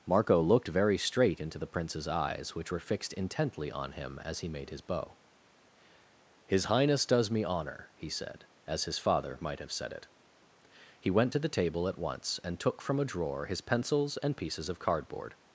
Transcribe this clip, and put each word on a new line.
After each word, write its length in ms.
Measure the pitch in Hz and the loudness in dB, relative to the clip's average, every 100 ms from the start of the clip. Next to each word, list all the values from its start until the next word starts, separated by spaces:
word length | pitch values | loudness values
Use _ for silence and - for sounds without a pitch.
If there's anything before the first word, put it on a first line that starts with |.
Marco 360 | - 92 110 90 | 4 4 8 6
looked 260 | 80 - - | 8 6 4
very 300 | 87 104 98 | 4 4 4
straight 420 | - - 120 80 | 2 4 4 4
into 200 | 151 - | -6 -6
the 80 | 82 | -4
Prince's 400 | 90 82 80 76 | -4 -4 -4 -2
eyes 480 | 82 71 - - | 0 0 -4 -6
which 160 | 85 82 | -8 -4
were 100 | 85 | -6
fixed 340 | - 104 - | -2 -4 -4
intently 580 | - 92 - 151 - 73 | -4 -4 -2 -2 -2 -6
on 220 | 69 69 | -4 -6
him 260 | 76 67 69 | -6 -8 -8
as 160 | 76 82 | -8 -6
he 80 | 87 | -6
made 220 | 76 69 | -8 -8
his 120 | 73 | -12
bow. 360 | - 87 - - _ _ _ _ _ _ - - _ _ _ _ | -4 -4 -4 -12 _ _ _ _ _ _ -20 -20 _ _ _ _
"His 200 | - 98 | 0 2
Highness 400 | 90 117 143 143 | 4 4 4 2
does 240 | - 123 110 | 4 4 4
me 140 | 110 | 0
honor," 480 | 90 90 73 71 - - | 0 -2 -4 -10 -16 -12
he 140 | 80 | -10
said, 360 | - - - - _ - | -8 -8 -12 -20 _ -6
as 180 | 78 | -4
his 140 | - 78 | -4 -2
father 400 | 104 82 69 67 | 2 2 0 -6
might 200 | 76 76 | -6 -6
have 120 | 78 | -8
said 200 | - 62 | -8 -8
it. 160 | - - _ _ _ _ _ _ - - - | -10 -14 _ _ _ _ _ _ -20 -20 -4
He 100 | - | 2
went 240 | 95 123 | 4 4
to 80 | 147 | 2
the 80 | 156 | 0
table 400 | - 87 82 90 | 2 0 2 -2
at 100 | 87 | -2
once 420 | 80 65 - - | -4 -4 -6 -6
and 160 | 87 87 | -6 0
took 220 | 127 - | -2 -2
from 180 | - 139 | -2 -2
a 40 | |
drawer 420 | 139 87 76 69 - | 0 -2 -2 -2 -4
his 160 | 90 | -6
pencils 540 | - 120 123 147 143 - | 0 -2 2 0 0 -2
and 180 | 143 143 | -4 -2
pieces 320 | - - 80 | -4 -4 -6
of 100 | 87 | -2
cardboard. 580 | - 80 - 50 52 - _ | 0 0 -2 -10 -10 -14 _